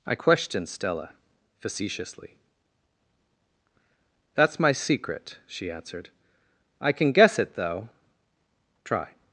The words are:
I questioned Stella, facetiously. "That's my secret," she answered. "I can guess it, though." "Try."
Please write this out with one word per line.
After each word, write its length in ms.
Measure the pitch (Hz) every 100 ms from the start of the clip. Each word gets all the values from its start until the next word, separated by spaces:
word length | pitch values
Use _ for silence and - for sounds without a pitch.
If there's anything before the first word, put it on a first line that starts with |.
I 100 | -
questioned 560 | 120 - 120 - 101 85
Stella, 420 | - 95 82 71 - _ _ _ _
facetiously. 760 | - - 101 - 90 - - _ _ _ _ _ _ _ _ _ _ _ _ _ _ _ _ _ _ _ _
"That's 240 | - 151 -
my 140 | 156
secret," 680 | 135 - 143 - 82 - - _
she 240 | - 90
answered. 380 | 82 - 87 - _ _ _ _ _ _ _
"I 120 | 147
can 200 | - 151
guess 260 | 135 208 -
it, 160 | 98
though." 340 | - 87 87 117 _ _ _ _ _ _ _ _ _
"Try." 300 | - 104 76 _ _